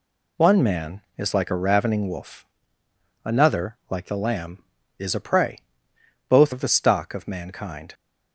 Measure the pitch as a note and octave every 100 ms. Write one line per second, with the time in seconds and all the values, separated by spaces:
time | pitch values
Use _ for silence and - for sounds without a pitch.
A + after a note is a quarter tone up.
0 | _ _ _ _ E3 G#3 A#2+ E2+ D#2+ G2
1 | _ - G#2 G2 F#2 F2+ F#2+ G2+ A2+ G#2+
2 | G2 D#2+ - - _ _ _ _ _ _
3 | _ _ A2+ A#2 D3+ G2+ G2 _ _ F#2
4 | - G2+ G#2+ G2+ E2+ F2+ _ _ _ _
5 | F#2+ G#2 - F#3 D3 - _ _ _ _
6 | _ _ _ B2+ D3 B2+ B2+ - B2 G2+
7 | - G2 - F#2 F2 - G2 D2+ E2 -
8 | _ _ _